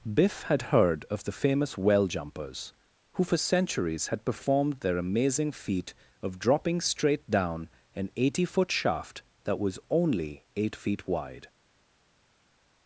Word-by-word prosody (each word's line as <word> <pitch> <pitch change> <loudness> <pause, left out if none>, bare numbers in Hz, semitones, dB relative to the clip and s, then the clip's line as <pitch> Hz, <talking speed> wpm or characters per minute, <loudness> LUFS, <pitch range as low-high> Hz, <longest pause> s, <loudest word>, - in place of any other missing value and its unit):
Biff 155 - +2
had 140 -6 0
heard 80 -3 +5
of 105 -1 -4
the - - -3
famous 140 +6 +1
well 100 +1 +5
jumpers, 75 -6 -7 0.4
who 185 - +2
for 175 -1 +1
centuries 150 - +1
had 110 -1 -4
performed 140 +3 +1
their 90 -2 0
amazing 130 +11 +1
feat 95 -8 -5 0.3
of 95 -1 -6
dropping 170 - +2
straight 150 -6 +1
down 85 -6 0 0.3
an 95 0 -5
eighty 140 +9 +2
foot 185 +1 +1
shaft - - -1 0.2
that - - -2
was 100 -3 -2
only 80 - 0
eight 105 +1 -1
feet 100 -3 -4
wide. - - -5
110 Hz, 140 wpm, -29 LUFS, 95-145 Hz, 0.4 s, heard